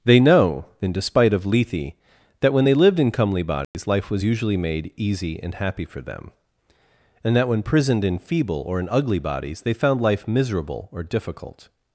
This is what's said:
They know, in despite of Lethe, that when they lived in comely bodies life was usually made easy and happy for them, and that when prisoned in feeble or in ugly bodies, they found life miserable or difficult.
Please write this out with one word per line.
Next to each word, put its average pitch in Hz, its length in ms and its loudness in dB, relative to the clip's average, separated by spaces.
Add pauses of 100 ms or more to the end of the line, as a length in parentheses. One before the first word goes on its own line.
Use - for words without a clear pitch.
They 120 160 8
know, 120 460 6 (160)
in 92 100 -2
despite 104 420 2
of 95 120 -2
Lethe, 98 480 -2 (460)
that 139 140 2
when 135 120 2
they 139 100 4
lived 175 260 4
in 123 120 2
comely 98 300 0
bodies 78 440 -6
life 101 240 0
was 98 140 -2
usually 110 360 -2
made 80 380 -4
easy 90 460 -4
and 87 140 -8
happy 95 300 -6
for - 160 -14
them, 52 280 -14 (960)
and 113 120 0
that 123 120 2
when 110 160 -2
prisoned 131 400 2
in 90 160 -2
feeble 101 420 -4
or 90 160 -4
in 90 100 -4
ugly 113 320 -2
bodies, 71 420 -6
they 117 120 -4
found 135 280 -2
life 104 260 0
miserable 95 640 -4
or 85 100 -10
difficult. - 680 -10 (240)